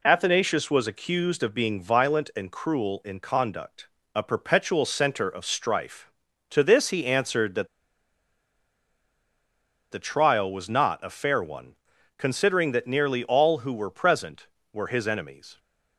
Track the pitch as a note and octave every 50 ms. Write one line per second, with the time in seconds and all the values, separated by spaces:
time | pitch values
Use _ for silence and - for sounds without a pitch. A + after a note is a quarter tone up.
0 | - C#3 E3 E3+ - F3+ F3 F#3 F#3+ - - D3+ - - D3 C3+ A2 A2 G#2 -
1 | - - F3 F3 F3 F3 E3+ - B2 A2 G#2 A#2+ A#2 A2 G#2+ F#2+ F2 F2+ A#2 A#2+
2 | C3 C#3+ D3+ D#3 D3+ - _ G#2+ F#2+ F#2 - - - E3 D#3+ C3+ G#2+ G2 G2 G2
3 | - G#2 F#2+ F#2 - - C3+ C3 B2+ A2 D#2+ E2+ C#2+ - _ - - _ _ _
4 | _ _ _ G#3+ G#3+ - A#2 G#2 _ - E3 G3 - - G3 D#3 B2+ - - -
5 | D3+ C#3 C3+ - G#2+ F#2 - F2+ - - - - - A#2+ G#2+ F2+ C#2 - - -
6 | - _ _ _ _ _ _ _ _ _ - D3 C#3+ C#3+ A3 C#4+ - - G3+ F3
7 | C3+ B2 C3 C3+ B2 - - A#2+ A2 G#2 F#2 A2 - - _ _ _ _ _ _
8 | _ _ _ _ _ _ _ _ _ _ _ _ _ _ _ _ _ _ _ _
9 | _ _ _ _ _ _ _ _ _ _ _ _ _ _ _ _ _ _ - G2
10 | - - - C#3+ D#3 D3+ B2+ G#2+ G2 F#2+ F#2+ F#2+ F#2 G#2 A2+ C3+ C#3+ G#2 D#2+ -
11 | - F#2+ - - - C#3+ C#3+ A#2+ F2+ D2+ D2 C2 B1 B1 - _ _ _ _ _
12 | _ _ _ - - C3+ A#2+ - - G3+ F#3 F#3 E3 D3 A#2+ A#2+ - B2 C3 C#3+
13 | D3 C#3 C3 B2 A2+ A#2 B2 C3+ D3+ D#3+ E3 C3+ A2 C#3 B2+ G#2+ G#2 F#2 - -
14 | - F3+ D#3+ - F#2 E2 D2 - - _ _ _ _ _ - G#2 G2 F2+ A#2+ B2
15 | G#2 G#2+ G#2+ G2+ D#2 C#2 C#2 C#2+ - - - _ _ _ _ _ _ _ _